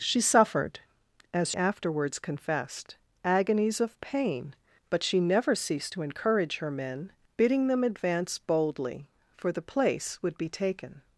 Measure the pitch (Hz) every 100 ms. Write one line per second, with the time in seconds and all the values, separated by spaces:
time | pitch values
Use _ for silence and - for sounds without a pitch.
0 | - 247 - 240 214 151 - - _ _
1 | _ _ - 175 170 - 185 202 175 151
2 | 143 - - 143 - 151 135 - - -
3 | _ _ 180 190 196 214 214 214 233 _
4 | - 277 254 131 139 - _ _ _ 170
5 | - 185 175 196 277 226 - 147 - 185
6 | 151 - 220 220 160 - 151 139 131 131
7 | 190 _ _ - 240 269 262 254 247 202
8 | 180 170 175 - - 160 156 147 127 135
9 | 143 _ _ _ - - - 277 240 123
10 | - - 175 165 165 - 196 190 131 143
11 | _